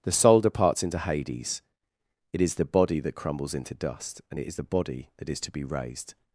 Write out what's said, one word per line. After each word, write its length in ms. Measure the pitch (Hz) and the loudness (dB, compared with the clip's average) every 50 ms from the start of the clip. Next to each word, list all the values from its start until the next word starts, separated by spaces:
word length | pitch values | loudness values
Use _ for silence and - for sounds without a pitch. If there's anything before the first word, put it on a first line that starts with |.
| _ | _
The 80 | - | 0
soul 300 | - - - 117 113 113 | 2 6 8 8 8 8
departs 400 | 107 107 - - 98 85 - - | 6 2 2 4 4 4 4 2
into 160 | - 87 85 | -4 -4 -4
Hades. 640 | 82 78 87 78 73 69 71 62 60 60 - - - _ _ _ _ _ _ _ _ _ _ _ _ _ _ | -4 -2 -2 -2 -2 -2 -4 -8 -8 -8 -8 -10 -10 _ _ _ _ _ _ _ _ _ _ _ _ _ _
It 80 | - 87 | 0 0
is 140 | 90 82 - | 0 0 2
the 100 | - 80 | -2 -4
body 360 | 69 - 95 92 - 85 76 | 2 4 4 4 4 2 -2
that 160 | 67 78 - | -2 -4 -8
crumbles 380 | - - 78 73 71 69 71 76 | -6 -6 -6 -4 -4 -6 -6 -6
into 200 | 71 64 - 64 | -8 -8 -10 -10
dust, 480 | - - 71 65 69 - - - - _ _ | -6 -6 -6 -6 -8 -14 -14 -14 -16 _ _
and 100 | - 73 | -10 -8
it 80 | 69 | -8
is 120 | - 82 | -8 -8
the 80 | - 69 | -10 -8
body 460 | _ - 92 85 - 65 64 67 _ _ | _ -2 -2 -2 -2 -8 -10 -12 _ _
that 120 | _ - 78 | _ -8 -8
is 100 | 73 - | -6 -8
to 100 | - - | -8 -10
be 120 | - 73 69 | -8 -10 -8
raised. 520 | 65 76 67 62 60 62 - - - - _ _ _ | -6 -6 -6 -6 -8 -12 -14 -16 -16 -20 _ _ _